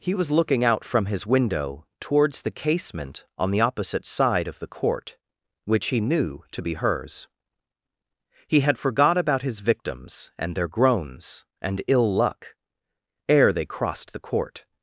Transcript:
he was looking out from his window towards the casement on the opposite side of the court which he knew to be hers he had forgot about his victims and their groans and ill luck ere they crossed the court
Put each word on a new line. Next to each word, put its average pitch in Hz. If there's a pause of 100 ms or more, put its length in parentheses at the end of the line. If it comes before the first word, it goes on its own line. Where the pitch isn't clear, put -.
he 185
was 170
looking 147
out 117
from 110
his 98
window 90 (140)
towards 147
the -
casement 92 (100)
on 95
the 101
opposite 107
side 101
of 78
the -
court - (460)
which 107
he 120
knew 107 (120)
to 92
be 85
hers 80 (1200)
he 151
had 139
forgot 143
about 151
his 120
victims 80
and 87
their 87
groans 87 (160)
and 98
ill 120
luck - (720)
ere 139
they 80
crossed -
the -
court - (180)